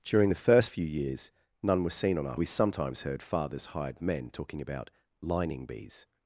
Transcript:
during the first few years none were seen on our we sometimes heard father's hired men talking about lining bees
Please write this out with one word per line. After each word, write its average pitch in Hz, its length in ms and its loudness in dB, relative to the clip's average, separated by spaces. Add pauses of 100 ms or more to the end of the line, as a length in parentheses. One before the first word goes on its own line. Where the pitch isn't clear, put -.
during 104 280 6
the 92 60 4
first 120 360 6
few 85 140 -2
years 71 460 -4 (300)
none 92 220 2
were 85 60 0
seen 95 280 2
on 73 80 -2
our 64 120 -6
we 82 80 2
sometimes 80 560 0
heard 67 200 -4
father's 73 440 -4
hired 69 340 -8
men 80 300 -4
talking 73 320 -8
about 67 280 -8 (300)
lining 80 460 -2
bees 55 400 -12 (200)